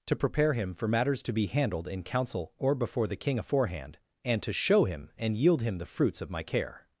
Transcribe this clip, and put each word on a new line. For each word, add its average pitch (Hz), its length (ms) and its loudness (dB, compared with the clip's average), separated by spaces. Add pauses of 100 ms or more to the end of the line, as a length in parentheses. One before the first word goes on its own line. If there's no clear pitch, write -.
"To 147 80 2
prepare 147 380 2
him 98 200 -2
for 110 140 -4
matters 123 360 0
to 120 100 -2
be 104 140 2
handled 98 400 0
in 92 160 -6
Council 117 540 -2
or 135 180 2
before 123 320 0
the 92 80 -4
King 131 240 -2
aforehand, 87 580 -2 (280)
and 117 180 0
to 107 100 -4
show 196 320 4
him 76 320 -6
and 113 180 0
yield 143 260 4
him 110 160 -2
the 82 80 -6
fruits - 360 0
of 82 80 -6
my 82 140 -4
care. - 440 -4 (120)